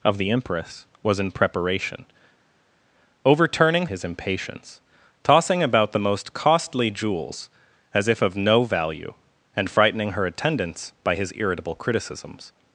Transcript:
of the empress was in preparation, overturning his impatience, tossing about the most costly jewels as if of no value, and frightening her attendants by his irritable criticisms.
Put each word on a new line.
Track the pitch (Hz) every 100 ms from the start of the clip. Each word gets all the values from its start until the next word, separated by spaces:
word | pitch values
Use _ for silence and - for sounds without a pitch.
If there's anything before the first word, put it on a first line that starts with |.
of | 107 101
the | 98
empress | 120 - 85 - - _ _
was | 107 98
in | 95
preparation, | - 95 92 90 95 - - - _ _ _ _ _ _ _ _ _ _ _
overturning | 135 151 160 - 160 170
his | 175 92
impatience, | 87 85 - 95 - - - - _ _ _ _
tossing | - 151 - 180
about | 147 113 104
the | 104
most | 101 101 -
costly | - 151 165 - 127 117
jewels | 101 110 90 65 - - _ _ _ _
as | 104 104
if | 113
of | 101 98
no | 101 113
value, | 120 92 80 80 82 - _ _ _
and | - 101
frightening | - 107 104 104
her | 95
attendants | 92 - 156 147 87 - - _
by | 98
his | 87 95
irritable | - 104 87 82
criticisms. | 82 - 113 - - - - - _ _